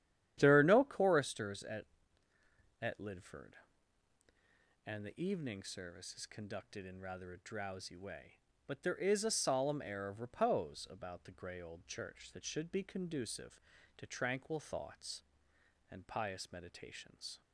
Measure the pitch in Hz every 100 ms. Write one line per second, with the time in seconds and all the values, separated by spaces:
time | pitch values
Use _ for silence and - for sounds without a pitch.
0 | _ _ _ - 143 143 151 226 277 -
1 | 196 160 131 - 104 101 - 107 - _
2 | _ _ _ _ _ _ _ _ 117 -
3 | 101 92 - 73 52 - - _ _ _
4 | _ _ _ _ _ _ _ _ - 107
5 | 104 - 180 196 135 98 - - 90 92
6 | - - - - 104 104 - 104 92 92
7 | 95 92 90 87 - 107 98 95 - 87
8 | 95 78 64 - _ _ - 139 180 -
9 | 185 208 220 - - 131 139 147 101 101
10 | 98 101 120 - 233 156 78 71 - 95
11 | 90 87 - 92 92 90 85 85 - -
12 | 95 - - - - 143 165 196 190 202
13 | 175 156 110 - 62 - - - - -
14 | - - 123 131 - 156 - 78 71 -
15 | - - _ _ _ _ _ _ _ 95
16 | 90 117 107 95 - 87 87 - - -
17 | - - - - _